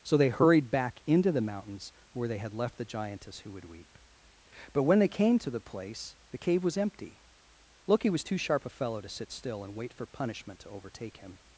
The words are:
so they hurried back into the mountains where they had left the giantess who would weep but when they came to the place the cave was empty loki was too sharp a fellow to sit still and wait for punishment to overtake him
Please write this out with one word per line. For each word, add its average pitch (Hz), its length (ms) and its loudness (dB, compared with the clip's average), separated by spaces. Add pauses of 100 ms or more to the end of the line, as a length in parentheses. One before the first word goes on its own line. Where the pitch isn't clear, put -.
so - 140 2
they 139 120 6
hurried 156 420 6
back 127 340 -2
into 180 260 6
the 135 100 2
mountains 101 520 -8 (200)
where 120 140 -4
they 113 120 -4
had 104 140 -8
left 117 240 -4
the 120 80 -6
giantess 104 540 -10
who 101 120 -16
would 98 140 -14
weep 82 320 -20 (760)
but 139 100 2
when 175 160 6
they 202 80 6
came 226 320 4
to - 100 -4
the 120 100 -4
place 101 560 -10 (160)
the 127 60 -10
cave 180 260 0
was 175 140 0
empty 196 440 -6 (680)
loki 214 220 4
was 170 140 0
too - 160 -4
sharp - 280 0
a 123 40 -6
fellow 113 320 -6
to 98 80 -14
sit - 220 -10
still 107 320 -8
and 101 120 -12
wait 117 180 -8
for - 120 -10
punishment 113 560 -8
to - 80 -18
overtake 101 480 -14
him 95 220 -18 (200)